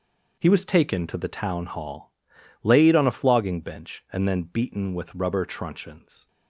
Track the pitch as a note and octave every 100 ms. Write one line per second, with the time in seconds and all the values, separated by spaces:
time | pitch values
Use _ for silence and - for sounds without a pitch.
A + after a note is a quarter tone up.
0 | _ _ _ _ E3+ G3 - F3+ - F2+
1 | E2+ F2 E2+ - G2+ F2 F2 E2+ D2+ D2
2 | - _ _ _ _ _ G#2 B2+ D#3+ D#3+
3 | C#3 - C3 B2 G2 F2 D#2+ D#2+ D#2 -
4 | _ F#2+ G2 F#2 E2 A#2 A#2+ G2+ G2 F2+
5 | - F2+ F2+ F#2+ F2 - E2+ D2 - D2+
6 | _ - _ _